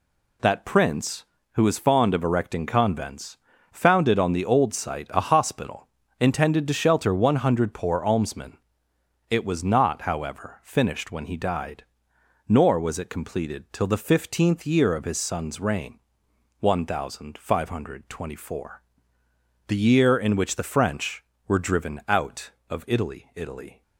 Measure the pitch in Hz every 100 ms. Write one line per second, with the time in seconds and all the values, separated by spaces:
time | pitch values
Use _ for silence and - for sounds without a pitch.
0 | _ _ _ _ 104 98 - 196 160 76
1 | - - _ _ _ - 110 92 - 135
2 | 113 90 85 87 - 82 78 120 117 73
3 | 69 69 - - _ _ _ - 170 185
4 | 139 101 90 87 92 131 127 - - 71
5 | 73 95 - 160 - - 76 - _ _
6 | _ _ 127 135 156 156 147 143 160 160
7 | 104 92 123 147 135 120 113 - 90 85
8 | 92 113 101 - 67 - _ _ _ _
9 | _ _ _ 117 95 85 90 120 113 73
10 | - 78 73 65 - - - - 110 73
11 | - 80 76 85 92 82 69 - _ _
12 | _ _ _ _ - 113 170 90 82 76
13 | - 87 78 92 78 69 - - 98 104
14 | - 160 - - 170 165 147 165 117 78
15 | 71 78 - 87 101 - 101 101 67 -
16 | _ _ _ _ _ _ 101 90 82 76
17 | 71 - 76 - - 95 80 85 71 67
18 | _ - 80 73 - 76 - - _ _
19 | _ _ _ _ _ _ - 104 110 127
20 | 127 123 104 101 92 - - 139 110 71
21 | - - _ _ - 95 90 90 80 73
22 | - 101 69 - - _ _ 85 - 117
23 | 85 67 _ - 76 65 69 _ _